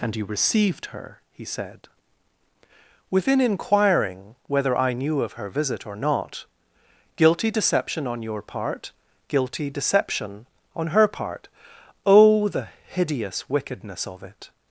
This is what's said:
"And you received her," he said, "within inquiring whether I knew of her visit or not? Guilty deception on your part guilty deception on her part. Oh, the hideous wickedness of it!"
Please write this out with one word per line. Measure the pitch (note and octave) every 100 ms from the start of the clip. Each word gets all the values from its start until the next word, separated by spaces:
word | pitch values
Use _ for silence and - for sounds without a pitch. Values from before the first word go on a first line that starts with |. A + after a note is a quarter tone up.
"And | A#2
you | A2
received | G2+ G#2 - G#3+ G#3 - -
her," | G#2+ E2+ - _
he | -
said, | A2 - F#2+ G2+ - _ _ _ _ _ _ _ _ _ _ _ _
"within | F#3 A3 C4+
inquiring | B3 G3 - G3+ G#3 D#3 G2+ F#2 G2 A#2 -
whether | C#3 C3+
I | B2 C3
knew | B2 C#3+ D3+
of | A2+
her | - G2+
visit | G#2+ C#3+ A2+ A2
or |
not? | G2+ C#3+ B2 - - - _ _ _ _ _ _
Guilty | - D#3+ E3 A3
deception | G#3 - C#3+ - - C3+
on | A#2+
your | A2 G#2+
part | - A2+ A#2 A3 - _ _ _ _
guilty | C#3+ B2+ - C#3+
deception | - - - - - G2+ G2+ A2+ _ _
on | - E3
her | F#3 G#3+
part. | - G2 F2 - _ - - - _
Oh, | - G3+ G#3+ G#3+ G#3
the | D3+ A2 -
hideous | _ F3+ D#3 C#3 G2+ - -
wickedness | C#3+ - A2 G2+ F#2
of | - F#2
it!" | F#2+ - - _ _